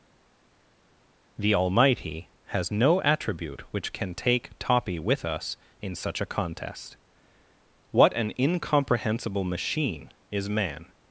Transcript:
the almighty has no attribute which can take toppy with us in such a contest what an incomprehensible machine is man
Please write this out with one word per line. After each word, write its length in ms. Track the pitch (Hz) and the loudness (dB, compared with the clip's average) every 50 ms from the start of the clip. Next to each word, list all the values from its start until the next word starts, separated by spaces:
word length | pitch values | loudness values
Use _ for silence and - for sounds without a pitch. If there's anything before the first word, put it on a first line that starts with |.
| _ _ _ _ _ _ _ _ _ _ _ _ _ _ _ _ _ _ _ _ _ _ _ _ _ _ _ - | _ _ _ _ _ _ _ _ _ _ _ _ _ _ _ _ _ _ _ _ _ _ _ _ _ _ _ 0
the 140 | 101 104 104 | 2 4 4
almighty 800 | 90 92 90 92 113 131 139 123 - - 82 78 80 - _ _ _ _ | 4 4 4 4 6 6 4 4 0 -4 -8 -8 -10 -12 _ _ _ _
has 260 | - - 98 90 - | -4 -2 -2 -2 0
no 280 | 107 104 117 143 170 185 - | 0 2 4 4 4 4 2
attribute 580 | - 151 - - - 95 80 82 73 71 - - - | 0 0 0 -2 -6 -4 -4 -6 -8 -8 -10 -12 -6
which 240 | - 101 - - - | -6 -6 -6 -6 -6
can 220 | - 104 92 87 | -6 -6 -6 -6
take 360 | - - 123 123 123 - - - | -2 0 0 0 0 -2 -8 -16
toppy 400 | _ - - 123 123 - - 90 | _ 0 2 2 2 2 -2 -6
with 260 | 80 78 101 139 - - | -4 0 -2 -2 0 0
us 320 | 82 80 78 - - - _ _ _ _ _ | -4 -4 -4 -6 -10 -12 _ _ _ _ _
in 140 | - 95 90 | -8 -8 -8
such 240 | - - - 82 - | -6 -6 -6 -4 -4
a 60 | - | -6
contest 720 | - - - 95 82 82 - - - - - - - - _ _ _ _ _ _ _ _ _ _ _ _ _ _ _ _ _ _ _ | -4 -2 -2 -2 -2 -4 -8 -8 -10 -10 -12 -16 -16 -18 _ _ _ _ _ _ _ _ _ _ _ _ _ _ _ _ _ _ _
what 200 | - 113 139 147 - | 6 6 6 6 6
an 180 | - 113 104 - - | 0 -2 -2 0 0
incomprehensible 1040 | 127 151 180 175 - - - 143 135 - 123 117 - 110 110 117 - 110 98 101 95 | 0 2 2 0 0 2 2 2 4 2 0 0 2 0 -2 0 -2 -2 -2 0 0
machine 680 | 92 87 - - - - 156 156 117 82 73 - - - _ _ _ | 0 -2 -4 -4 -4 -2 -2 -2 -2 -4 -6 -12 -18 -20 _ _ _
is 180 | 104 101 98 101 | -4 -4 -2 -2
man 380 | 104 107 101 82 - - 85 - _ _ _ _ | -2 -2 -2 -2 -6 -10 -16 -18 _ _ _ _